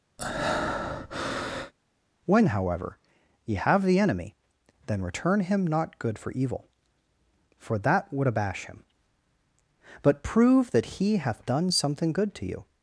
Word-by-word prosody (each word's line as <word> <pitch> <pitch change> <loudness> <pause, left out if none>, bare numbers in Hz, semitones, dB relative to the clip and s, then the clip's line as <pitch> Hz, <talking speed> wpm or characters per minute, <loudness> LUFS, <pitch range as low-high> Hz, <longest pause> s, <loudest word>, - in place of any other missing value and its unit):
When, 210 +3 +6
however, 90 - -3 0.5
ye 110 - -2
have 185 - +3
the 185 0 +5
enemy, 95 - 0 0.5
then 105 -3 -3
return 165 - 0
him 195 0 0
not 160 0 -2
good 115 -3 -4
for - - -9
evil: 130 -1 -4 0.9
for 110 - -4
that 190 - +1
would 140 -1 0
abash 105 - -2
him. - - -19 1.2
But 145 0 +4
prove 250 +2 +5
that - - +3
he 210 +3 0
hath 115 - -5
done 160 +9 0
something 160 0 +2
good 200 +3 -1
to - - -9
you. - - -8
155 Hz, 130 wpm, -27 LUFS, -, 1.2 s, When